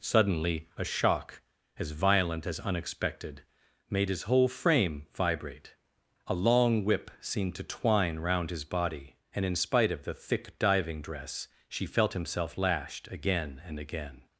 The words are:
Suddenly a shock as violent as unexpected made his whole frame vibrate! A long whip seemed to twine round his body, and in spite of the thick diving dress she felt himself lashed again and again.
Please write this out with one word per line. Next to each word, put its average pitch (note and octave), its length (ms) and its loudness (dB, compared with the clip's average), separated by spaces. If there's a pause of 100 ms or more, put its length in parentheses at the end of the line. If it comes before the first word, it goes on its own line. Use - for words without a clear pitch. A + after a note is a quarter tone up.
Suddenly E2+ 720 2
a F#2 80 -4
shock - 580 0 (360)
as D2+ 140 -4
violent F2 540 2
as E2+ 140 -4
unexpected E2 800 -4 (460)
made G2 220 0
his F2+ 140 -2
whole B2+ 220 4
frame G2+ 680 2
vibrate! D#2+ 640 -4 (520)
A G#2 80 -2
long A2+ 500 4
whip G2+ 260 0 (100)
seemed F#2+ 360 -4
to F#2 80 -6
twine F#2 540 0
round E2+ 320 0
his D#2 160 -6
body, D#2 500 -4 (180)
and G2 100 -2
in F#2 120 0
spite A#2 340 2
of D#2+ 140 -6
the F2 100 -4
thick - 440 -6
diving F#2 420 2
dress - 480 -8 (200)
she - 180 -6
felt G#2+ 260 2
himself E2+ 460 -4
lashed F2 520 -2
again D#2 540 -2
and D#2+ 160 -8
again. D2 420 -8 (180)